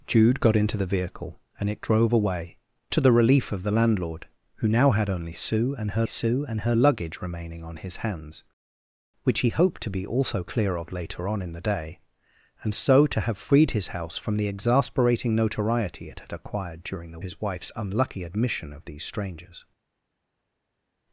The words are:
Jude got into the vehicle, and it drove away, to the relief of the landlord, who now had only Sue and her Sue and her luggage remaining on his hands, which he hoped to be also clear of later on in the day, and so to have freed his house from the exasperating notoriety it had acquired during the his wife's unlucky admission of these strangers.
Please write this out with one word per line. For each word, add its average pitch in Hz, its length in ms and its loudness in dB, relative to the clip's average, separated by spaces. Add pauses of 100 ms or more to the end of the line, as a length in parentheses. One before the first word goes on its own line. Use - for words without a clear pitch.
Jude 117 340 4
got 110 140 4
into 104 220 2
the 98 80 0
vehicle, 87 540 -4 (200)
and 101 100 0
it 104 120 -6
drove 110 300 4
away, 92 460 0 (320)
to - 100 2
the 131 120 6
relief 120 400 4
of 92 100 -4
the 101 80 -2
landlord, 101 560 0 (300)
who 117 120 0
now 120 220 4
had 104 180 2
only 85 260 -4
Sue 117 440 0
and 107 140 -4
her 113 140 2
Sue 123 420 -2
and 110 140 -4
her 117 140 0
luggage 113 460 2
remaining 85 440 -8
on 82 120 -10
his 90 200 -6
hands, 78 480 -6 (800)
which - 160 2
he 123 80 2
hoped 185 340 2
to - 80 -4
be 92 160 -4
also 117 380 0
clear 101 320 0
of 82 160 -6
later 90 340 -4
on 101 160 -2
in 87 100 -6
the 85 80 -8
day, 85 400 -4 (600)
and 110 120 0
so - 340 6
to - 120 0
have 110 180 -2
freed 147 340 4
his 104 160 -2
house 85 300 -6
from 107 180 -2
the 104 120 0
exasperating 120 880 2
notoriety 110 760 -2
it - 100 -16
had - 120 -14
acquired 85 520 -8
during 85 280 -6
the 82 80 -12
his 90 200 -6
wife's 98 360 -4
unlucky 104 480 -2
admission 87 480 -2
of 69 120 -14
these 76 200 -10
strangers. 92 640 -8 (1500)